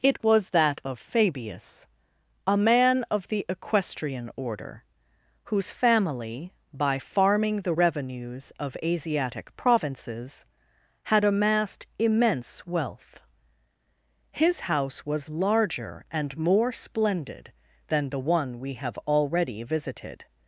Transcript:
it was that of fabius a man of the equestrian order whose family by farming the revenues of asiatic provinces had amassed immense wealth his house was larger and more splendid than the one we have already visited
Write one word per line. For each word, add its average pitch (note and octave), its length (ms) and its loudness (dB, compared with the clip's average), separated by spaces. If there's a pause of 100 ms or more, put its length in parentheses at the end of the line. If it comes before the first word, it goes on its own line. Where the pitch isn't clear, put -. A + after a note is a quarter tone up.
it C4+ 220 2
was A3 260 4
that D#3 360 4
of B2+ 140 -6
fabius C3 880 -2 (600)
a G3+ 120 4
man B3 520 4
of G3+ 180 -2
the G#3+ 200 -2
equestrian C#3+ 880 -2
order A#2 480 -8 (600)
whose - 280 0
family D#3+ 800 0 (220)
by C3+ 240 0
farming G#3 640 2
the F3 100 0
revenues C3 880 -2
of C#3 240 -6
asiatic D3 760 -2
provinces C3+ 920 -2 (600)
had G#3+ 160 4
amassed G#3 640 0 (140)
immense A3 640 0
wealth D3 560 -6 (1080)
his E4+ 300 2
house C#3 440 -2
was D3 240 -4
larger D#3+ 800 -2
and D3 260 -4
more G3 360 2
splendid G3 800 -4 (360)
than D3 220 0
the C#3 100 -2
one C3 400 0
we C3+ 140 -6
have A#2+ 320 -6
already D3 560 0
visited B2+ 640 -6 (220)